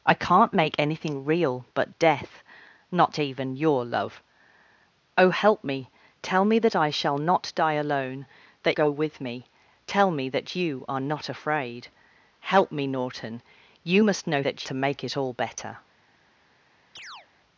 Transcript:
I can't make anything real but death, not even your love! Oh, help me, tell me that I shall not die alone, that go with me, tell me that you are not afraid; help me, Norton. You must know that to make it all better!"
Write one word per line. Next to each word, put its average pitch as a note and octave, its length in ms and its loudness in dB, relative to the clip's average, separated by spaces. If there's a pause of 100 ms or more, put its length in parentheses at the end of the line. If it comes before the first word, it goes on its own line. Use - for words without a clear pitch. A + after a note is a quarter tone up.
I D#3+ 80 6
can't F#3+ 400 4
make D#3 240 2
anything D3+ 480 -2
real C#3+ 480 0
but - 260 -2
death, - 440 0 (480)
not E3+ 280 2
even C3 360 -4
your C#3 300 2
love! A2 380 -4 (920)
Oh, F#3 120 8
help G#3 340 2
me, C3+ 260 -6 (320)
tell F#3+ 220 2
me A3 160 4
that A3 160 2
I D#3+ 140 2
shall C#3+ 280 -2
not D#3+ 380 0
die D#3+ 180 0
alone, C#3 520 -4 (380)
that E3 140 0
go D3+ 200 2
with D3+ 300 -4
me, B2 240 -8 (400)
tell G3+ 260 2
me C3 180 -2
that - 260 -4
you D#3 320 -4
are C3+ 120 -4
not C#3+ 300 -4
afraid; B2+ 580 -6 (540)
help - 300 4
me, C#3+ 160 -4
Norton. B2 540 -6 (420)
You F#3+ 200 4
must G#3 260 2
know C#3+ 160 0
that - 260 -4
to - 100 -10
make C3+ 300 -2
it C3 140 -6
all C3 160 -4
better!" A2 460 -8 (1800)